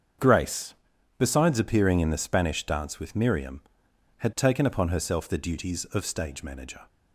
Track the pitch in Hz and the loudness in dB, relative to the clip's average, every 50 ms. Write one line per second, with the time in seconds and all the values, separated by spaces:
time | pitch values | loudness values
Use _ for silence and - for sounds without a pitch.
0 | _ _ _ _ - 131 117 90 69 - - - - - - _ _ _ _ _ | _ _ _ _ 6 6 6 6 4 0 -6 -8 -10 -12 -16 _ _ _ _ _
1 | _ _ _ _ 127 120 - 151 160 170 139 113 107 - - 107 101 95 90 87 | _ _ _ _ -2 2 4 4 4 4 2 2 0 2 2 4 4 4 4 4
2 | 82 80 78 73 - - - 95 87 80 76 - - - 78 76 76 73 - - | 4 2 0 -2 -4 0 0 0 2 0 -2 -4 -4 -4 -4 -4 -4 -8 -10 -12
3 | 76 - - 101 113 123 101 76 67 65 67 67 _ _ _ _ _ _ _ _ | -14 -8 -4 0 0 0 0 -2 -4 -8 -12 -16 _ _ _ _ _ _ _ _
4 | _ _ _ _ - 117 - - - 131 127 - 147 123 - - 92 85 90 82 | _ _ _ _ -4 -4 -2 2 2 2 2 2 0 0 0 0 0 0 0 -2
5 | - - 90 82 - - - 76 - 87 82 76 - 90 87 78 - - - 104 | -2 -2 -2 -2 -2 -4 -6 -4 -4 -4 -6 -4 -4 -6 -6 -6 -8 -6 -6 -6
6 | - - - - 82 73 69 - - 71 67 67 64 62 - - - _ _ _ | -6 -4 -6 -6 -6 -6 -8 -12 -12 -12 -12 -12 -14 -14 -16 -18 -20 _ _ _
7 | _ _ | _ _